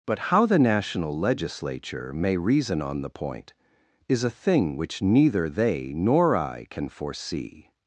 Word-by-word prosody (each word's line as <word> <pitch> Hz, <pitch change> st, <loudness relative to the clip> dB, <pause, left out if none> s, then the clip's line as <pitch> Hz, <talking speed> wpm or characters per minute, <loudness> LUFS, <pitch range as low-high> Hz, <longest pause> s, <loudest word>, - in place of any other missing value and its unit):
But -, -, -2 dB
how 220 Hz, +3 st, +4 dB
the 200 Hz, -7 st, +4 dB
national 105 Hz, -, +1 dB
legislature 65 Hz, -3 st, -4 dB
may 85 Hz, +6 st, 0 dB
reason 120 Hz, -, +1 dB
on 70 Hz, 0 st, -5 dB
the 70 Hz, -, -7 dB
point, -, -, -10 dB, 0.5 s
is 125 Hz, -2 st, +1 dB
a 120 Hz, -, +2 dB
thing 115 Hz, -, +1 dB
which 80 Hz, +2 st, -6 dB
neither 110 Hz, -, +4 dB
they 65 Hz, -2 st, -1 dB
nor 145 Hz, -, +4 dB
I 60 Hz, -6 st, -4 dB
can -, -, -6 dB
foresee. 75 Hz, -2 st, -9 dB
90 Hz, 155 wpm, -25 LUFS, -, 0.5 s, how